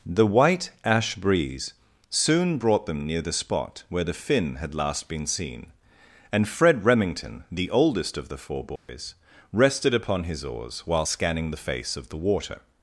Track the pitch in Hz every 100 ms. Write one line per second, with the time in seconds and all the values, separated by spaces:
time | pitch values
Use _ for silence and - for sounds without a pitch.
0 | - 90 107 107 151 180 - _ 113 110
1 | 110 98 95 95 67 65 - _ _ _
2 | _ - - 165 180 151 117 104 - 73
3 | 73 82 85 - - 90 62 - - 87
4 | 85 85 - 139 78 65 78 76 73 76
5 | - 80 76 - 78 60 - _ _ _
6 | - - _ 104 104 - 170 139 101 120
7 | 95 76 60 55 - 87 90 113 160 101
8 | 76 - - 69 - 69 71 69 - 62
9 | - - _ - _ 101 135 135 139 120
10 | - 95 87 76 69 58 60 - - 82
11 | 78 - 87 82 80 76 - 64 60 -
12 | 67 80 90 92 - 50 _ _